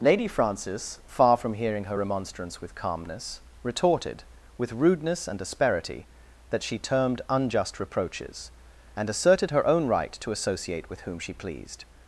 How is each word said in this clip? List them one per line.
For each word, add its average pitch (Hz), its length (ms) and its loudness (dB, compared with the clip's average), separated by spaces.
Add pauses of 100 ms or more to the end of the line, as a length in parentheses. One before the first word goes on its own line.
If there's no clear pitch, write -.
Lady 202 240 6
Frances, 104 760 -2
far 120 320 6
from 117 160 -2
hearing 107 300 -2
her 101 160 -4
remonstrance 95 640 -4
with 87 120 -12
calmness, 82 680 -6 (220)
retorted, 123 600 0 (340)
with 120 140 -2
rudeness 160 560 2
and 95 140 -6
asperity, 92 680 0 (440)
that 113 120 0
she 113 160 -6
termed 131 500 0
unjust 120 520 0
reproaches; - 720 -6 (420)
and 104 140 -2
asserted 180 420 4
her 143 160 4
own 151 220 4
right 87 240 2
to - 180 -8
associate 92 580 -4
with 92 120 -10
whom 87 180 -8
she - 140 -10
pleased. 78 500 -12 (240)